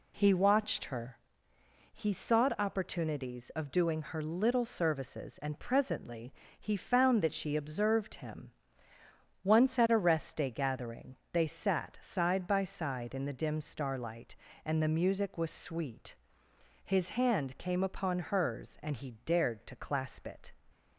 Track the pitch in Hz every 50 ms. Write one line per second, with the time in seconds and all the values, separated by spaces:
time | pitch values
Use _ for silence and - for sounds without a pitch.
0 | _ _ - - 202 202 190 170 190 202 208 214 208 - - - - - 139 120
1 | 117 127 - _ _ _ _ _ _ _ _ _ _ _ _ _ - _ - -
2 | - 208 196 - - - 240 226 247 285 - - 208 196 - 190 180 - - 175
3 | 165 156 151 139 127 127 123 123 120 - - 156 151 139 - 180 175 165 160 160
4 | 151 - - 160 151 156 165 180 202 233 247 247 233 - - - 170 160 151 131
5 | 131 - - - 110 113 - - 139 147 147 - - - 254 269 262 - 160 -
6 | - - 120 113 117 123 - - - - - _ - - 214 190 - - 247 247
7 | 262 262 247 214 160 151 - - - 151 147 151 147 151 156 180 208 214 220 220
8 | 214 - - - - 117 - - - 120 _ _ _ _ _ _ _ _ - -
9 | - - - _ _ _ _ _ - 185 214 226 262 262 - - 233 226 233 220
10 | 175 175 160 156 - - - - 147 131 113 - 139 135 131 127 127 117 117 -
11 | - - 127 _ _ _ - 170 165 156 - - - 208 170 135 98 - - -
12 | - - - 185 170 175 185 196 180 - 202 196 196 - - - 160 143 131 123
13 | 120 120 - 135 135 143 135 123 160 156 151 156 - - - - 147 135 135 127
14 | 120 110 113 117 117 - - - - - - - _ 156 160 160 156 156 160 165
15 | 175 185 196 185 202 190 - 165 165 160 - - - - 165 165 165 131 110 -
16 | _ - - _ _ _ _ _ _ _ _ _ - _ _ _ - - 196 190
17 | 175 - - 240 254 254 226 160 139 131 127 - - 180 180 180 190 185 - -
18 | - 185 180 180 165 - 208 190 165 127 113 117 117 - - - - 151 147 113
19 | 139 131 117 107 _ - 165 175 156 123 113 107 - - 123 - - - 147 135
20 | 131 - - - - 104 - - - - - - _ - _ _ _ _ _